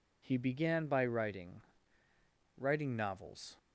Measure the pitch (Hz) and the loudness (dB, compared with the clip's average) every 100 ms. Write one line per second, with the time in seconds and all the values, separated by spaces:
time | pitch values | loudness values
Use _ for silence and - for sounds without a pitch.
0 | _ _ - 131 127 127 165 165 151 139 | _ _ 0 2 2 2 2 2 2 2
1 | 123 117 107 98 87 98 - _ _ _ | 4 2 0 -4 -10 -16 -20 _ _ _
2 | _ _ _ _ _ - 135 151 147 113 | _ _ _ _ _ -4 0 2 2 0
3 | 104 95 98 - - - _ | 0 -2 -10 -14 -16 -16 _